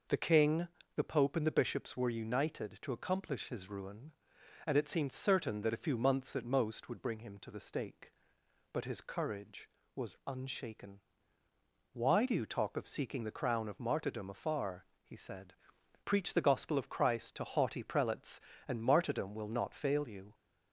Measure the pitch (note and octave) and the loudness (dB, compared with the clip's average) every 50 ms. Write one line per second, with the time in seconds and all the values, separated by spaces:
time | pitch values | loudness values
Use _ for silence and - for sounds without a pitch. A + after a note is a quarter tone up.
0 | _ _ D3 - - - E3 D#3 D3+ D3 D#3 E3 F3 - _ _ - _ _ - | _ _ -2 -2 4 6 8 8 8 8 4 2 0 -4 _ _ -20 _ _ -4
1 | C#3+ - - D#3 C#3 C#3 - E3 D3+ D#3 - D3+ B2+ - - C#3 _ - - C3 | -2 2 4 4 4 4 4 2 2 4 4 4 2 4 0 -4 _ -4 -2 0
2 | B2 B2 A#2 A2+ A2 A2 A#2+ C3 D3 D#3+ - - B2 G2+ G2 - - - B2 - | 0 0 2 0 -2 0 2 2 2 0 -2 -4 -6 -6 -6 -8 -6 -6 -4 -4
3 | - - F#3 F#3+ - - C#3+ A2+ - - B2+ G#2 F#2 F#2+ G2+ G2 F#2+ G2 G2+ G#2+ | 0 0 0 0 0 -4 -6 -6 -4 -6 -8 -8 -6 -6 -6 -6 -6 -8 -10 -12
4 | B2+ D#3 _ _ _ _ _ _ - - - - - - C#3 C#3+ D3 - - F3 | -14 -16 _ _ _ _ _ _ -20 -20 -20 -8 -4 2 2 2 2 2 0 0
5 | D3 C3+ - - - - G3 F#3 - C#3 G#2 G#2 G#2 A2+ A2+ - - C#3+ C3+ A2+ | 0 0 -2 -2 4 4 4 4 4 0 -2 0 0 0 0 0 -2 -2 0 2
6 | B2 C3+ C3+ C3+ B2+ - - C3+ - - C#3 C3+ A#2 G#2+ A2 - - - A#2+ - | 4 4 2 2 -2 -4 -6 -6 -2 2 2 2 2 2 -2 -8 -10 -10 -10 -4
7 | - B2 A2+ G#2+ A2+ A2+ G2+ G2 - C3+ A2+ G#2 - - - C#3 A2+ G#2 - _ | -4 -4 -4 -4 -8 -12 -12 -12 -14 -10 -10 -10 -10 -4 -4 -4 -4 -4 -8 _
8 | - - _ _ _ _ _ _ _ _ _ _ _ _ - C#3 - B2+ A#2+ - | -20 -20 _ _ _ _ _ _ _ _ _ _ _ _ -4 -4 -2 -2 -6 -6
9 | - - - F3+ D#3+ C3 G#2 G2+ G2+ G#2 G2+ - - _ _ _ _ _ _ C3+ | -8 -6 -4 -2 -2 -2 -2 -4 -8 -12 -14 -16 -16 _ _ _ _ _ _ -6
10 | B2 G#2 - _ _ D3 C3 B2+ C3 C3 - - - A2+ A2 - - G2+ G2 G2 | -6 -6 -8 _ _ -8 -6 -6 -6 -6 -6 -6 -6 -8 -8 -10 -14 -16 -16 -18
11 | _ _ _ _ _ _ _ _ _ _ _ _ _ _ _ _ _ _ _ A#2+ | _ _ _ _ _ _ _ _ _ _ _ _ _ _ _ _ _ _ _ 0
12 | A#2 C3 D#3+ G3+ B3 B3+ A#3+ C#3+ A2 - - - A2 - _ B2+ - - - - | 4 4 6 4 4 2 0 0 0 0 0 0 0 0 _ -6 -6 -4 -2 -2
13 | C#3 - - B2 A2+ G#2+ - - - B2+ A#2 A2+ A2 G#2+ G2 - A#2+ A#2 C3+ D#3 | -2 -2 -2 -4 -4 -4 -4 -2 0 2 2 2 0 -2 -4 -4 0 0 0 0
14 | - D3 G#2+ A#2 F#2+ F#2+ G2 - - D#3 D#3 C#3 A2 G2 F2+ F#2+ _ _ _ _ | 0 -2 -4 -2 -6 -6 -8 -4 -4 -2 -2 0 -2 -2 -4 -6 _ _ _ _
15 | _ _ - - - - A2 F#2+ G2 F#2+ - _ _ - _ _ _ _ _ _ | _ _ -14 -12 -10 -10 -10 -10 -10 -16 -20 _ _ -20 _ _ _ _ _ _
16 | _ - - G3+ F#3 - - E3+ C3+ D3 C3+ - - - D#3 C#3 B2 - - - | _ 2 2 2 2 2 0 4 6 6 4 4 2 0 0 0 0 -2 0 2
17 | D3+ B2+ A#2+ A#2 - - - - B2 - - D#3+ C3+ A#2+ - C3 A2 - - D3+ | 4 4 4 0 -4 -8 -8 -8 -8 -2 0 0 0 0 0 -6 -8 -2 0 0
18 | C3 A2+ A2+ - - - - - - - - - - - B2+ A2+ A2+ B2 C#3 E3+ | 2 2 0 -4 -6 -12 -12 -12 -14 -20 -20 -16 -6 -6 -4 0 4 6 6 6
19 | E3+ - C3 A#2 G2 G2 G#2 A2 G#2+ G#2 A2+ A#2+ G2+ - - - - C3+ C#3+ D3 | 4 2 -2 -2 -4 -4 -4 -6 -4 -2 0 -2 -2 -2 -4 -2 0 0 0 0
20 | D3 B2+ G#2 F#2+ F#2+ G#2 - _ _ _ _ _ _ _ | 0 -4 -8 -12 -12 -14 -20 _ _ _ _ _ _ _